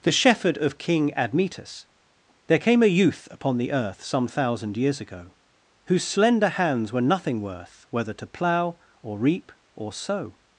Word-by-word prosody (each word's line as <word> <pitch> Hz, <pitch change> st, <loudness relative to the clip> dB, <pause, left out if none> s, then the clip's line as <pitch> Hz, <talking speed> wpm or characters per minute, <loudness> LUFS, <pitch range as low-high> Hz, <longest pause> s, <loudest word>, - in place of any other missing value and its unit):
THE -, -, +3 dB
SHEPHERD 215 Hz, -, +5 dB
OF 145 Hz, 0 st, -2 dB
KING 155 Hz, -4 st, 0 dB
ADMETUS 180 Hz, +4 st, -3 dB, 0.6 s
There 160 Hz, -, +5 dB
came 235 Hz, +5 st, +5 dB
a -, -, +8 dB
youth 195 Hz, -1 st, +3 dB
upon 135 Hz, -4 st, -3 dB
the 120 Hz, +1 st, -2 dB
earth, 135 Hz, -3 st, -3 dB
Some 130 Hz, -4 st, -1 dB
thousand 115 Hz, -5 st, -3 dB
years 140 Hz, +2 st, 0 dB
ago, 90 Hz, -1 st, -15 dB, 0.6 s
Whose 180 Hz, -1 st, +2 dB
slender 215 Hz, 0 st, +4 dB
hands 145 Hz, -, -1 dB
were 125 Hz, 0 st, -1 dB
nothing 135 Hz, -, 0 dB
worth, 90 Hz, -3 st, -12 dB
Whether 115 Hz, -3 st, -4 dB
to -, -, -13 dB
plough, 175 Hz, 0 st, -1 dB, 0.2 s
or 105 Hz, -4 st, -9 dB
reap, 145 Hz, -, 0 dB, 0.2 s
or 105 Hz, -1 st, -10 dB
sow. 200 Hz, -4 st, -6 dB
145 Hz, 165 wpm, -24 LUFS, 120-180 Hz, 0.6 s, a